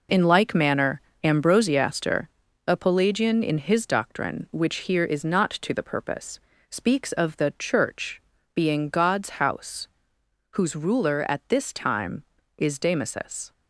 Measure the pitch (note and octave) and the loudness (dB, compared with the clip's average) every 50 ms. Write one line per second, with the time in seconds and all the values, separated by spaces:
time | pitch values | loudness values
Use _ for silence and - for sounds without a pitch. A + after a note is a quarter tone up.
0 | _ - - F#3 F3 E3+ E3+ F#3 A3 - - E3 D3+ C#3+ C#3+ C#3 C#3 C3+ C#3 C#3 | _ 2 2 4 6 6 6 6 4 4 2 2 2 4 2 2 2 0 0 -4
1 | _ _ _ _ - D#3+ D3+ D3+ C#3 E3 F3+ A3+ A3+ F3 C#3+ C#3 C3 - - - | _ _ _ _ 0 2 2 4 4 4 4 4 4 2 2 0 0 0 -4 -6
2 | - - - - - - _ _ _ _ _ _ _ - F3+ - - F#3 F3+ F#3 | -4 -2 -2 -4 -4 -8 _ _ _ _ _ _ _ -2 -2 0 2 0 2 4
3 | F#3 G3+ G3+ G#3 A3 A3+ A3+ A3+ A3 - D#3+ D3+ - - G#3+ A#3 A3+ - C3+ A2+ | 2 2 2 0 0 0 2 0 0 0 -2 -2 0 0 0 0 2 0 0 -2
4 | A2 _ _ - - F2+ - - - _ - D#3 E3 D#3+ - - - - F#3 F3 | -2 _ _ -6 -6 -6 -6 -8 -10 _ -4 -2 -2 -2 -2 -6 -4 -2 0 0
5 | E3+ - D3+ D3 - D#3+ E3+ F#3+ G#3 - - - - - C#3 - - - - - | 0 0 -2 -4 -2 0 0 0 0 0 -4 -8 -6 -4 -4 -4 -4 -4 -8 -6
6 | - - - - - - - - _ _ _ _ _ _ - - _ A#3 B3+ C4+ | -4 -6 -8 -8 -8 -14 -16 -18 _ _ _ _ _ _ -16 -2 _ 0 0 0
7 | - - - - E3+ D#3+ D#3 - D3+ C#3+ - _ - - - A3 C#3+ - _ - | -2 -6 -2 -2 -2 -2 0 0 -2 -2 -2 _ -4 0 2 2 2 2 _ -10
8 | - - - - _ _ _ _ _ _ _ E3+ E3 D#3 D3+ D3 D3+ D3 - E3+ | -10 -10 -10 -14 _ _ _ _ _ _ _ 0 0 2 0 0 -2 -2 0 2
9 | E3+ F3+ F#3+ G3+ G3+ - - - C#3+ C#3 - - - - - - - _ _ _ | 2 2 2 0 -4 -8 -2 0 0 0 0 -4 -10 -14 -12 -12 -14 _ _ _
10 | _ _ _ _ _ _ _ _ _ _ - - F#3 D#3 - D#3 D3+ F3+ A#3 C4 | _ _ _ _ _ _ _ _ _ _ -2 -2 -2 -2 -2 -4 -2 0 0 2
11 | G3 D3+ D3 D3 D3 - C#3+ C#3+ _ _ A#3+ C#4 - - - - - C3 A2+ G#2 | 2 0 0 0 0 -2 -4 -4 _ _ 0 0 0 -4 -12 -4 -2 -2 0 0
12 | G2+ F2 - - - _ _ _ _ _ _ - D#3+ D3+ C#3+ - - E3+ F3+ D3+ | -2 -4 -6 -10 -12 _ _ _ _ _ _ -4 -2 -2 -2 0 -2 0 0 0
13 | A2+ - - - - - - - - - _ _ _ | -4 -6 -6 -10 -10 -10 -12 -12 -12 -14 _ _ _